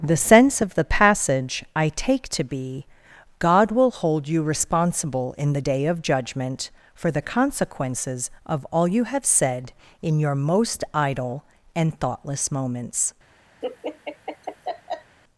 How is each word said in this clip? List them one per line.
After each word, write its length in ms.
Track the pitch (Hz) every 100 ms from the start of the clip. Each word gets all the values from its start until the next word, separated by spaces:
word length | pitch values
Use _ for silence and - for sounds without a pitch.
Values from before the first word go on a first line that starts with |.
The 140 | 151 165
sense 440 | - 220 269 -
of 120 | 196
the 100 | -
passage 800 | 156 - 208 208 - 135 131 - -
I 140 | 156 156
take 380 | - - 269 -
to 140 | -
be, 440 | 131 135 131 131 - - - - - _
'God 320 | 170 185 214
will 220 | 220 262
hold 360 | - 170 156 139
you 140 | 160
responsible 920 | 151 151 - 170 175 - 151 131 127 -
in 160 | 143
the 80 | 143
day 240 | 139 135
of 180 | 147 170
judgment 680 | 156 135 120 135 127 131 - - _ -
for 160 | 175
the 100 | 151
consequences 1080 | - 233 277 - 180 - 131 123 - 123 - - -
of 200 | 156 135
all 160 | 165 175
you 160 | 220
have 220 | 226 277 -
said 480 | - 139 127 127 - - _
in 160 | 170 156
your 180 | 147 139
most 500 | 143 190 226 - -
idle 500 | 151 143 135 127 131 _ _ _ 170
and 240 | 160 -
thoughtless 500 | 131 113 - 139 -
moments.'" 640 | 139 131 123 117 - - _ _ _ _ _ 247 - 302 - - - - - - - - - - - - _ _